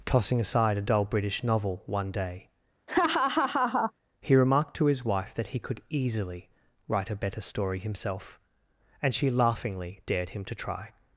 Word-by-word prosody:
Tossing 125 -1 +3
aside 110 -1 +3
a 100 - -4
dull 105 -4 +4
British 105 +1 -1
novel, 105 -5 0
one 100 -1 -3
day, 95 -2 -6 1.7
he - - +3
remarked 135 +3 +5
to 150 - +2
his 140 -3 +3
wife 100 -3 -1
that 115 - -4
he 125 - -4
could 125 -1 -7
easily 110 - -3 0.4
write 100 +3 -1
a 105 - -3
better 100 +2 -4
story 95 -1 -3
himself, 100 -1 -3 0.6
and 135 - +2
she 140 -2 +3
laughingly 110 -7 0
dared 90 0 -1
him 100 -2 -7
to - - -7
try. - - -6
105 Hz, 155 wpm, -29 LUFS, 95-120 Hz, 1.7 s, remarked